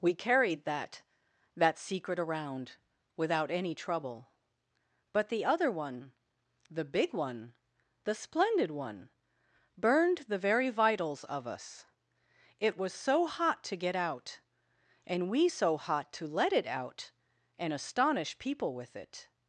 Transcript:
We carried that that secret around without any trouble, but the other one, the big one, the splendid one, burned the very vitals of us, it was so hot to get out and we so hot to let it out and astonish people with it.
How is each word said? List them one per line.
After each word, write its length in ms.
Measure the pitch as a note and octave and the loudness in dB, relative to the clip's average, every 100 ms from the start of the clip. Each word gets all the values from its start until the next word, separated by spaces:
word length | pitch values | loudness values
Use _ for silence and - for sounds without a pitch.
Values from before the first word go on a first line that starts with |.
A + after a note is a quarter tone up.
We 140 | F3 | 2
carried 500 | F3 A3+ C4 A#3 D3+ | 2 2 4 4 0
that 380 | D3+ D3 A2+ - _ _ _ _ _ | -2 -4 -4 -12 _ _ _ _ _
that 220 | - D#3+ - | 2 2 2
secret 400 | - F#3+ - F3 | -6 -6 -4 -4
around 600 | E3 D#3+ D3 C3 B2 - _ _ _ | -2 -2 -4 -6 -8 -14 _ _ _
without 360 | - D#3+ D#3+ D#3 | -4 0 2 2
any 240 | F3 F#3 | -2 -2
trouble, 540 | D3 - E3 C3+ A2+ A#2+ _ _ _ _ _ _ _ _ | -4 -4 -4 -4 -10 -14 _ _ _ _ _ _ _ _
but 160 | G#3 G#3 | -2 0
the 160 | A3+ | 0
other 240 | - E4 D#4 | 2 4 2
one, 420 | E3+ C#3+ B2 C3+ _ _ _ _ _ _ | 0 -6 -8 -12 _ _ _ _ _ _
the 140 | E3 | -6
big 280 | C#3+ F3+ F3 | -2 0 0
one, 400 | F#3+ C#3 A#2 A#2+ _ _ _ _ _ | 0 -2 -4 -12 _ _ _ _ _
the 80 | - | -4
splendid 580 | G#3+ - D#4 G#4 G#4 F#3 | -4 -4 2 4 4 2
one, 380 | D3 B2+ G2+ F#2 _ _ _ _ _ _ | -2 -6 -10 -16 _ _ _ _ _ _
burned 520 | - A3 D4 F4 F4+ B3+ | 0 4 4 4 2 -2
the 80 | G3 | 0
very 320 | G3 A3+ C4 | 2 2 2
vitals 560 | A3 A3 G#3+ D#3+ C#3+ | 4 4 4 -2 -4
of 220 | - C#3+ A#2+ | -6 -6 -4
us, 400 | G2 - - - _ _ _ _ _ _ _ | -8 -10 -18 -20 _ _ _ _ _ _ _
it 160 | G#3+ F#3 | -2 0
was 160 | F#3 | -6
so 340 | - - D4 E4 | -2 2 4 2
hot 380 | - E4 - | 2 0 0
to 120 | - F3+ | -6 -4
get 200 | F3+ F3+ | -2 0
out 440 | E3+ B2+ - - _ _ _ _ _ _ - | -2 -4 -10 -18 _ _ _ _ _ _ -4
and 240 | F3 F3+ | -2 0
we 180 | B3 F4 | 4 2
so 300 | - F3+ D3+ | 4 2 2
hot 340 | - D3 C3+ | 0 -2 -2
to 120 | - D#3 | -10 -4
let 240 | D#3+ E4 | 0 2
it 160 | E4+ A2 | 2 0
out 460 | C3 B2 - - _ _ _ _ - | -6 -6 -10 -18 _ _ _ _ -6
and 160 | E3 | -4
astonish 640 | D3 - - C#4 B3 D3+ - | -4 -4 2 2 2 -2 -6
people 380 | C4 C#4+ F3 | -6 -2 -4
with 220 | B2 A#2+ G2+ | -4 -10 -14
it. 320 | E2+ - - _ | -14 -18 -20 _